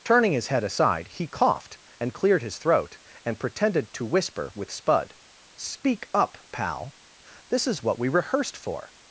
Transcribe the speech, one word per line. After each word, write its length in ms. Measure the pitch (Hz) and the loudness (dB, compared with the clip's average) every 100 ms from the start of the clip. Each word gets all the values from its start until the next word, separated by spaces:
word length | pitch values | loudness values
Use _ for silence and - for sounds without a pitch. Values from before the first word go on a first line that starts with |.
Turning 280 | - 240 220 | 4 4 6
his 160 | 135 - | 2 0
head 160 | 131 | 0
aside, 440 | 101 - 143 82 87 | 0 2 2 2 -4
he 200 | - 165 | -10 -8
coughed 500 | - 240 - - - - - | 2 2 2 -6 -20 -20 -6
and 160 | 120 | -6
cleared 260 | - 196 180 | 0 2 2
his 160 | 117 - | 0 -4
throat 400 | 156 147 73 - - - | 2 2 2 -14 -20 -8
and 160 | 117 113 | -6 -4
pretended 540 | 127 - 214 170 113 | -6 0 0 0 -4
to 100 | - | -8
whisper 480 | 113 175 175 - 71 | -2 0 -2 -8 -8
with 160 | 101 101 | -8 -10
Spud. 440 | - - 135 69 - - - - | -4 2 2 0 -14 -20 -20 -20
"Speak 540 | - - - 277 226 - | -14 -14 -4 -2 -2 -2
up, 280 | 208 - - - | -2 -2 -4 -14
Pal. 440 | - 92 - 135 - - - - - - | -6 -6 -6 -10 -14 -20 -20 -20 -20 -4
This 180 | 254 277 | -2 -2
is 160 | 180 | -2
what 160 | 110 101 | -2 0
we 100 | 127 | 0
rehearsed 480 | 165 170 277 - - | 0 0 -2 -2 -6
for." 380 | - 80 - - - | -8 -8 -10 -20 -20